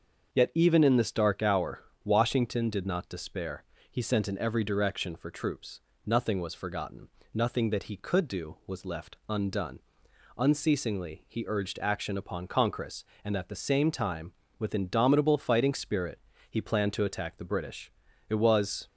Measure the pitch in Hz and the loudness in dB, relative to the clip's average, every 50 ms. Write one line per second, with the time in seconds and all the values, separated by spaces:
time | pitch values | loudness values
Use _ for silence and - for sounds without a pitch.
0 | _ _ _ _ _ _ _ 127 123 - _ 165 170 175 156 165 151 139 131 120 | _ _ _ _ _ _ _ 2 2 4 _ 4 4 6 8 8 8 8 6 6
1 | 110 - - - 107 104 98 - 113 107 101 95 87 73 69 - - _ _ _ | 4 2 2 2 4 4 4 2 2 2 2 2 0 -2 -6 -10 -14 _ _ _
2 | _ 104 101 107 117 - - 131 120 - - 120 117 113 101 101 90 95 90 87 | _ 2 4 4 4 4 2 0 0 0 -2 -2 -2 0 -2 -2 -2 -2 -4 -4
3 | - _ - 87 - - - 95 85 80 73 - _ _ _ _ - _ _ 127 | -6 _ -10 -10 -10 -8 -8 -6 -6 -6 -8 -10 _ _ _ _ -20 _ _ -6
4 | 113 - 127 110 104 - - - 110 117 110 117 107 104 101 101 101 98 - - | -2 0 0 0 0 -2 -4 -2 -4 -2 0 -2 -2 0 0 0 0 -2 -2 -4
5 | - 95 82 - - 87 - - - 104 73 - - - - - _ _ _ _ | -8 -8 -8 -8 -10 -12 -10 -4 -4 -4 -6 -6 -12 -18 -20 -20 _ _ _ _
6 | _ 104 113 120 - - 101 92 87 82 - - - 90 87 82 76 - - 57 | _ 0 0 0 2 0 -2 -2 -2 -6 -8 -8 -10 -8 -6 -6 -8 -8 -12 -16
7 | - - _ - - _ - 110 117 120 - 123 117 110 107 98 - - 104 - | -20 -20 _ -20 -20 _ -2 -2 -2 0 0 0 0 0 0 -2 -4 -6 -12 -10
8 | - - - 190 175 127 101 90 80 78 - _ _ - 95 - - 92 85 80 | -4 0 0 0 0 0 -6 -6 -6 -8 -14 _ _ -8 -8 -8 -6 -8 -8 -8
9 | - - - _ _ - 107 104 101 98 95 104 87 67 64 - _ _ _ _ | -8 -14 -20 _ _ -4 -2 -2 -2 0 -2 -2 -4 -4 -8 -14 _ _ _ _
10 | _ _ _ _ - - - - 127 143 147 - - 160 147 - - 113 104 95 | _ _ _ _ -20 -18 -4 0 2 2 2 2 2 0 0 2 0 -2 -2 -2
11 | 90 80 80 - _ _ - 120 107 92 107 101 98 92 - - 90 104 104 - | -4 -6 -8 -12 _ _ -6 -6 -4 -2 -2 -2 -2 -4 -6 -2 0 -2 0 -2
12 | - - 98 98 - - 95 87 90 - - 131 120 104 - - 76 69 - - | -2 -4 -4 -4 -4 -6 -8 -8 -8 -2 0 2 2 2 0 -4 -8 -8 -10 -14
13 | - _ - - - 104 101 95 87 - 101 - - - 139 139 147 160 - - | -16 _ -20 -12 -6 -4 -4 -4 -4 -6 -10 -10 -2 0 2 2 2 0 0 0
14 | 117 95 85 80 80 87 _ _ _ _ _ _ 110 101 - 101 95 92 - 113 | -2 -2 -2 -6 -8 -14 _ _ _ _ _ _ -6 -2 -2 -2 -2 0 2 2
15 | 120 131 143 147 143 151 151 143 - - 120 117 123 139 139 - - - 104 95 | 4 6 4 4 4 2 0 0 2 0 2 2 2 0 -2 -2 -6 -4 -2 -2
16 | 90 82 - _ _ _ _ _ - _ - 113 - - 120 107 104 101 - - | -2 -4 -8 _ _ _ _ _ -20 _ -4 -4 -2 0 0 2 2 0 0 0
17 | 104 95 - - 87 82 - _ 95 85 101 92 78 - - - - - _ _ | -2 -2 -2 -4 -8 -8 -8 _ -8 -4 -4 -4 -4 -6 -12 -14 -16 -18 _ _
18 | _ _ _ _ _ _ 110 107 110 113 110 107 101 - - - - _ _ | _ _ _ _ _ _ 0 4 6 6 6 6 2 0 -4 -10 -10 _ _